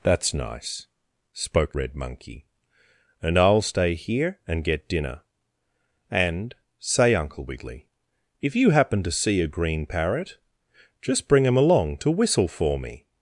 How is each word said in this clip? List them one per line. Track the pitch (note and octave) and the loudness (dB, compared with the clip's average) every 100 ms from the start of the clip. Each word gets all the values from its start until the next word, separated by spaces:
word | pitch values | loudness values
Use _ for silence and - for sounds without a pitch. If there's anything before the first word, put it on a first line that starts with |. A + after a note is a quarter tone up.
"That's | - F2 - | 2 0 0
nice," | D2 A#1 A1+ - - - _ _ _ _ | -4 -8 -10 -12 -14 -16 _ _ _ _
spoke | - - E2 D2 | -12 -2 0 0
red | D2 C2 | -4 -8
monkey, | C#2 B1+ B1+ - A#1 _ _ _ _ _ _ _ _ | -8 -10 -12 -18 -20 _ _ _ _ _ _ _ _
"and | E2 F2 | 0 4
I'll | F#2 G#2+ | 4 4
stay | - - F2+ | 2 -2 -2
here | E2 - A#2 E3+ F#3+ - | -2 -4 -4 -4 -6 -6
and | E2 | -4
get | D#2+ D#2 _ | -2 -4 _
dinner. | E2+ C#2 B1 _ _ _ _ _ _ _ _ _ | -4 -4 -10 _ _ _ _ _ _ _ _ _
And, | G2+ F2+ E2+ A2+ - _ _ | 0 0 -2 -8 -14 _ _
say, | - - A#2+ | -4 2 4
Uncle | G2+ D2 - | 2 -2 -8
Wiggily, | C2+ C2 B1 A#1 _ _ _ _ _ _ | -12 -12 -12 -16 _ _ _ _ _ _
if | C#3 | -4
you | A#3 B3+ | 2 4
happen | D3+ C3+ G#2+ | 4 4 0
to | F2 | -2
see | - A2 G2 | -2 0 0
a | D#2+ | 0
green | F2 E2 D#2 D2+ | -2 -2 -2 -4
parrot | F2 E2 C3 F#3+ - _ _ _ _ _ _ | -4 -2 -4 -6 -16 _ _ _ _ _ _
just | - C4 - | -4 -4 4
bring | C#3 | 4
him | C3 B2 | 6 4
along | D3+ E3 D#2 C#2+ | 6 4 2 -2
to | D3+ | -2
whistle | E3+ A#3 - F2+ | 0 0 2 0
for | - D#2 C#2 | 0 -2 -2
me." | B1 - _ _ | -6 -12 _ _